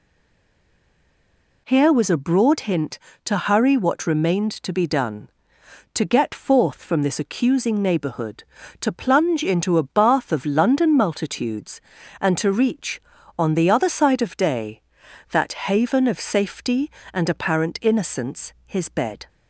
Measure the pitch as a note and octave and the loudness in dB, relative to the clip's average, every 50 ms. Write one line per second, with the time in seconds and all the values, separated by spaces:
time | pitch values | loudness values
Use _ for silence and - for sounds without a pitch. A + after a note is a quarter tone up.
0 | _ _ _ _ _ _ _ _ _ _ _ _ _ _ _ _ _ _ _ _ | _ _ _ _ _ _ _ _ _ _ _ _ _ _ _ _ _ _ _ _
1 | _ _ _ _ _ _ _ _ _ _ _ _ _ - C4 C4 C#4+ E4 D4+ B3 | _ _ _ _ _ _ _ _ _ _ _ _ _ 0 2 4 6 6 4 4
2 | G#3+ G3 F3+ C#3+ C#3 E3+ E3 F#3 A3 C4+ D#4 - - G#3+ F#3 D#3+ D#3 - - - | 4 2 0 -2 0 0 2 4 4 4 2 2 0 -4 -2 -2 -2 -4 -6 -16
3 | _ - - _ _ - G#3+ F3+ - - G#3 G#3+ A#3+ C4+ C#4 B3+ F#3+ E3+ - - | _ -20 -20 _ _ -4 -4 -4 0 2 2 4 4 4 2 2 0 -2 -2 -2
4 | - E3 D#3 D#3 D#3 E3 F3+ G3+ G#3 G#3+ - - - - F3 F#3 F3 D3+ D#3+ C#3+ | -2 -2 0 2 2 0 0 0 -2 -4 -6 -6 -10 -6 -2 -2 -2 0 0 -2
5 | B2+ A2+ G#2+ G#2 A2+ - _ _ _ _ _ _ _ - - - _ _ _ - | -2 -2 -6 -10 -14 -18 _ _ _ _ _ _ _ -20 -20 -20 _ _ _ -4
6 | G#3 E3+ - B3 D4 - - - - - C4+ C4 G3 C#3+ - - - - F3 D3+ | -2 2 2 2 2 0 -6 -14 0 2 2 4 4 2 -2 -8 -6 -2 -2 0
7 | C#3+ C#3+ - - D3 _ - - A#3+ B3 C4+ C4 - A#3 A3 G#3 G3+ F#3+ F3 D#3 | 0 -2 -2 -4 -8 _ -4 -2 0 2 2 2 0 0 -2 0 0 0 0 0
8 | - C3+ - - A#2 G#2+ G#2+ - - _ _ - - - - _ - A3 F3 - | -2 -6 -6 -6 -8 -8 -8 -14 -20 _ _ -20 -20 -20 -12 _ -4 -4 -4 -4
9 | - B3+ C4 D4 D#4+ F4 E4+ D4+ - G3 F#3 F3 - F#3 F3 E3 C#3+ - _ G#3 | 0 2 2 4 4 2 -2 -2 0 0 0 0 0 2 0 0 0 0 _ 2
10 | G#3+ A#3 C4 C4+ - - E3+ C3+ - D3+ C#3+ D3 F3 A3 C4+ C#4+ E4+ D#4 D4+ C4+ | 4 4 2 2 0 -4 -6 -4 -2 0 2 2 4 4 2 2 2 4 4 4
11 | A3 E3+ D#3 - D#3+ - - - A#2+ A#2 A2 G#2+ - - - - _ _ - - | 2 0 -2 -6 -8 -8 -6 -6 -6 -6 -6 -8 -8 -10 -14 -14 _ _ -20 -20
12 | - - - - - F#3+ F#3 - - G3+ G3 G#3+ C4 B3 - _ - - - - | -20 -20 -10 -2 0 0 0 2 0 0 2 2 0 0 -2 _ -10 -12 -12 -12
13 | _ _ _ _ - - _ - E3 D#3 D#3 E3 E3 F3 G#3 B3+ F#4 F4 - - | _ _ _ _ -20 -14 _ -2 0 0 2 2 4 4 4 4 2 0 0 2
14 | D#4 C#4 C4 B3+ A#3+ F#3 - - F#3+ D#3+ C3 A#2 A2 G#2+ A2 _ _ _ _ _ | 2 2 2 0 -2 -6 -2 -2 -2 -2 0 -2 -6 -8 -12 _ _ _ _ _
15 | _ - - - _ _ - E3 D3 - - - - - G3 G#3+ A#3+ - - C4 | _ -20 -20 -20 _ _ 0 0 0 0 -8 -10 -4 -2 0 0 0 2 0 0
16 | C4 B3+ F#3 - - - - G3+ G3+ - - - _ - B3 B3+ C#4+ - - - | 2 0 0 -2 -6 -2 0 -2 -2 -2 -6 -8 _ -2 -2 -2 -2 -4 -8 -20
17 | - - - F3+ E3+ F3 E3 _ - - D#3+ D#3+ D#3+ E3+ - - - A3+ A3+ A3 | -20 -8 -4 -2 -2 -2 -2 _ -2 -2 0 0 0 -2 -6 -2 0 0 0 0
18 | F3 - - - A#2+ B2+ D#3+ - - - _ _ _ _ - F#3+ E3+ - _ D#3 | -2 -2 -4 -6 -6 -8 -8 -10 -12 -12 _ _ _ _ -6 -6 -6 -4 _ -4
19 | C3 A2 G#2 - - _ _ _ _ | -4 -4 -6 -10 -18 _ _ _ _